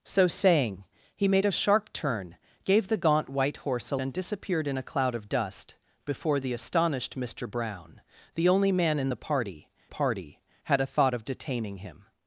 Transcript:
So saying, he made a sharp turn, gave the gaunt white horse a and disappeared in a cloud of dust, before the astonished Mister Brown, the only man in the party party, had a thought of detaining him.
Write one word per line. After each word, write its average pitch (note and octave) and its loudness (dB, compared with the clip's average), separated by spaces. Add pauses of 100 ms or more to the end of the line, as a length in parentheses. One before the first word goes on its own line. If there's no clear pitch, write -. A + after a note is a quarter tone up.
So - 4
saying, C3+ 2 (300)
he G3+ 0
made F#3+ 4
a G3+ 4
sharp - 2
turn, G2+ -4 (260)
gave F#3+ 2
the A3 0
gaunt D#3 2
white C3+ 0
horse B2+ -4
a C#3 0
and C3 -2
disappeared F3 -4
in C3+ -2
a C3 -4
cloud C3 -2
of G#2 -8
dust, - -4 (300)
before C#3+ -2
the C3 -4
astonished D3+ -2
Mister B2 -6
Brown, G2+ -8 (340)
the E3+ 4
only G3 4
man E3 2
in C3+ 0
the B2+ -2
party G#2 -4 (160)
party, G2 -4 (220)
had C3+ 2
a C3 -2
thought C3+ 4
of A2+ -6
detaining A#2 -4
him. F2+ -14 (200)